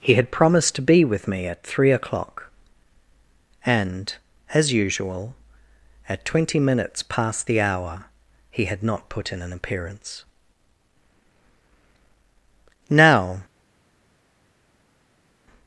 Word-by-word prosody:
He 125 - +5
had 125 -1 +2
promised 165 0 +4
to - - -4
be 165 +5 +6
with 105 -6 -4
me 95 -2 -4
at 85 -1 -10
three 135 -2 +3
o'clock, 125 - -5 1.2
and, 100 -5 -1 0.4
as 150 -3 +3
usual, 95 +1 -3 0.7
at - - -7
twenty 160 0 0
minutes 130 -6 0
past 115 0 -4
the 115 -2 +1
hour 95 -2 -3 0.5
he - - -2
had 100 - -7
not 110 -2 -4
put - - -8
in 95 - -10
an 90 0 -11
appearance. 95 +2 -9 2.6
Now 145 -12 +6
110 Hz, 105 wpm, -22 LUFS, 95-135 Hz, 2.6 s, be